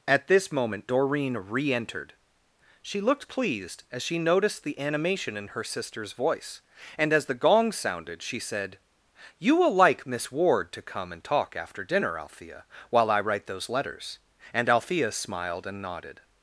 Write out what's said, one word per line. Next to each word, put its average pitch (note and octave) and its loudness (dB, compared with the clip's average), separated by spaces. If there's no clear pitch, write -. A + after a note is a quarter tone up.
At C3+ 2
this F#3+ 4
moment A2 -2
Doreen C3+ 2
re A#2+ -2
entered. G#2 -6
She - -6
looked C4+ 0
pleased B2 -4
as B2+ -8
she E3+ -4
noticed F#3 2
the D3 -6
animation D3+ -2
in G2+ -8
her A2+ -6
sister's A2 -8
voice, - -4
and D#3 2
as D3+ 4
the C3+ -2
gong G#3 6
sounded, E2+ -6
she - -6
said, G2 -8
"You A#3+ 4
will E4+ 4
like F3+ 6
Miss B2 -6
Ward C3 2
to G#2+ -12
come F2+ -8
and E2+ -16
talk C3+ 0
after E2+ -8
dinner, A2 -2
Althea, D#2+ -14
while A2+ 4
I G#2 4
write G#2 -2
those F#2+ -8
letters." - -6
And A#2 2
Althea A#2+ 2
smiled F2+ -6
and G2 -8
nodded. E2 -10